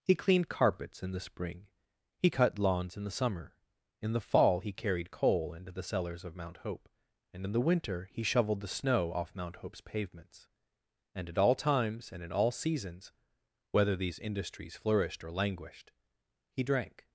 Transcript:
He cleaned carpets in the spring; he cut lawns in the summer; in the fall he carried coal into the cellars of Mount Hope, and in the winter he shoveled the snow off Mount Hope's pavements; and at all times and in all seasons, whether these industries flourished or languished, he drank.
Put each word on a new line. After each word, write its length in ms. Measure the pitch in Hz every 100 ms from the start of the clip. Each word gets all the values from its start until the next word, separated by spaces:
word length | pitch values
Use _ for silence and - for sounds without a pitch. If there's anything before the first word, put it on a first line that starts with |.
He 120 | -
cleaned 340 | 180 - 185 175
carpets 540 | - 117 - - -
in 80 | 95
the 80 | 92
spring; 480 | - - 87 87 98 _ _ _ _ _
he 140 | 180
cut 260 | - 123 -
lawns 400 | 98 90 90 -
in 60 |
the 140 | 101 -
summer; 420 | 123 92 76 _ _ _ _ _
in 120 | 110
the 140 | 113 -
fall 320 | 165 123 90
he 140 | 101
carried 380 | 98 - 90 85
coal 420 | - 131 92 80
into 200 | 82 92
the 120 | 90
cellars 400 | - 101 87 85
of 140 | 90 82
Mount 200 | 85 -
Hope, 300 | 110 95 _ _ _ _ _
and 100 | 95
in 80 | 98
the 160 | 110 139
winter 400 | 175 - 90 92
he 140 | -
shoveled 380 | 113 127 107 101
the 140 | 98 -
snow 360 | 135 120 85
off 240 | 85 85 95
Mount 220 | 87 -
Hope's 240 | 92 -
pavements; 680 | - 107 101 85 76 - _ _ _ _ _ _ _
and 140 | 98 87
at 100 | 87
all 160 | 101
times 600 | 131 151 139 110 113 -
and 100 | 90
in 80 | 87
all 200 | 92 113
seasons, 600 | - 160 151 98 87 - _ _ _ _ _ _
whether 240 | 104 101 90
these 220 | 90 -
industries 580 | 107 101 95 - 87 -
flourished 480 | 107 107 85 -
or 80 | 82
languished, 600 | 87 101 87 76 - - _ _ _ _ _ _
he 100 | -
drank. 420 | 127 135 98 - _